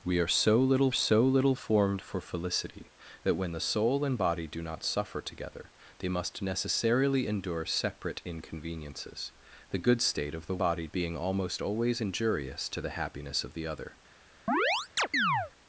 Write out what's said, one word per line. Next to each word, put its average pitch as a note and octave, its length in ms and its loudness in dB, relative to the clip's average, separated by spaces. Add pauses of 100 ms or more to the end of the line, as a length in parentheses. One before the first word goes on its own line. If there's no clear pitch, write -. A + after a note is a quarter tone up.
We F2+ 140 2
are E2+ 100 4
so G#2+ 300 4
little C3 340 4
so A2 300 4
little C3 320 4
formed G2+ 480 2
for - 220 -6
felicity, - 680 -4 (320)
that F#2 120 2
when F2 180 0
the E2 80 -4
soul B2 420 0
and C3+ 140 0
body E2 300 2
do E2 160 -6
not D#2+ 200 -6
suffer - 380 -2
together, - 500 -10 (280)
they F#2+ 100 -4
must - 320 -2
necessarily A#2 880 0
endure F2+ 400 -2
separate - 580 -4
inconveniences, D#2+ 1080 -8 (360)
the F#2+ 100 -2
good A#2+ 220 4
state D2 340 -2
of D#2+ 120 -8
the F#2 100 -2
body E2+ 360 2
being E2+ 240 0
almost F#2 460 -2
always A#2 400 0
injurious F#2+ 680 -2
to E2 120 -6
the D2+ 80 -4
happiness D2 540 -4
of C2 100 -12
the D#2+ 120 -4
other. D#2 320 -8 (1700)